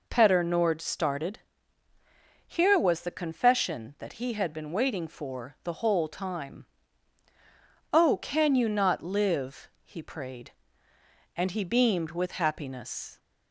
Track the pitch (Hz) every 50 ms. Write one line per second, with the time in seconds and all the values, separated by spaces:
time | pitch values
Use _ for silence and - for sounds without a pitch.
0 | _ _ - 247 226 202 190 180 175 170 175 175 170 165 160 156 - - - -
1 | 170 147 139 139 156 190 214 - _ _ _ _ _ _ _ _ _ _ _ _
2 | _ _ _ _ _ _ _ _ _ _ - - 339 392 403 349 220 180 170 -
3 | - 175 - - 180 165 165 - - 240 254 - - - 156 117 110 120 143 _
4 | - 120 - - 240 254 220 208 202 160 156 160 156 147 160 202 262 269 220 185
5 | 165 156 - - 151 135 131 127 117 139 - _ _ 175 165 - - 220 208 180
6 | 160 156 - - 196 185 180 165 143 139 147 139 127 _ _ _ _ _ _ _
7 | _ _ _ _ _ _ _ _ _ - _ _ _ _ _ _ _ _ - 320
8 | 339 311 214 185 - - 247 311 311 302 269 254 240 220 208 208 196 190 156 -
9 | - 175 196 208 208 202 175 143 131 131 - - - - _ _ _ _ - 170
10 | 147 - - 165 135 127 131 120 123 - _ _ _ _ _ _ _ _ _ _
11 | _ _ _ _ _ _ _ - 180 190 180 220 196 175 226 247 254 233 202 175
12 | 165 160 165 175 180 175 - - 180 156 - - 151 135 135 127 110 - - -
13 | - - - _ _ _ _ _ _ _